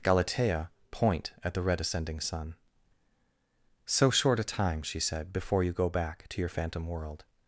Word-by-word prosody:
Galatea 90 -1 +3 0.2
point - - +1
at 85 - -3
the 95 - -2
red 90 -2 +1
ascending 80 -2 -3
sun. 80 +1 -4 1.3
"So 135 -1 +6
short 125 -2 +5
a - - +1
time," 90 -8 -1
she 70 +3 -4
said, 80 +2 -1
"before 95 0 +1
you 90 -1 0
go 90 0 +1
back 85 -3 -4
to - - -4
your 85 - -1
phantom 85 -2 -5
world. 80 -3 -8
85 Hz, 170 wpm, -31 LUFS, 80-95 Hz, 1.3 s, So